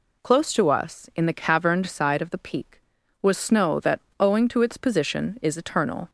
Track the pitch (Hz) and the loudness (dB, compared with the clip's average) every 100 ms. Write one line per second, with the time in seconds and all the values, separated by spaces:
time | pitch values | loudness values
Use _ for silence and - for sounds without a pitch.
0 | _ _ - 254 311 - 170 131 - - | _ _ 2 2 4 0 2 2 -2 -12
1 | - - 165 - - 160 170 175 180 - | -10 -2 -2 -2 0 2 2 0 -4 -2
2 | 147 147 165 - - 143 - _ _ _ | -2 0 -4 -8 -8 -10 -10 _ _ _
3 | _ _ 196 185 - 220 175 147 - 147 | _ _ 0 0 2 2 2 0 0 -2
4 | _ _ 202 214 240 240 233 - 262 196 | _ _ 2 4 0 0 -2 -2 -2 0
5 | 143 151 156 214 156 160 - 180 147 - | -2 -4 -6 -4 -4 -4 -4 -2 -2 -6
6 | 175 | -10